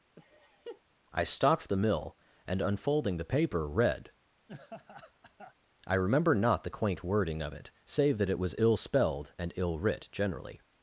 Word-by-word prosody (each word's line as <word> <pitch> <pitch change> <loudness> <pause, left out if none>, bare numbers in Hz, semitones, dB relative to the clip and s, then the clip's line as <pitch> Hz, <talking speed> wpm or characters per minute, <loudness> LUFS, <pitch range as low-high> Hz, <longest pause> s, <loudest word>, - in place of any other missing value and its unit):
I - - +1
stopped 160 0 +3
the 100 - 0
mill, 105 +1 0 0.3
and, 95 +2 -2
unfolding 100 - 0
the 85 - -6
paper, 130 - 0
read. 75 - 0 1.7
I 95 - +1
remember 140 - +4
not 115 +2 +2
the - - -5
quaint 100 -5 -3
wording 90 -5 -1
of 75 -1 -5
it, 75 - -14
save 145 -5 +2
that 100 -2 +1
it 95 - 0
was 90 -1 -2
ill 115 0 +4
spelled 75 -6 0
and 85 -1 -5
ill 85 -4 -2
writ - - -2
generally. 100 -3 -4
95 Hz, 150 wpm, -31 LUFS, 85-115 Hz, 1.7 s, remember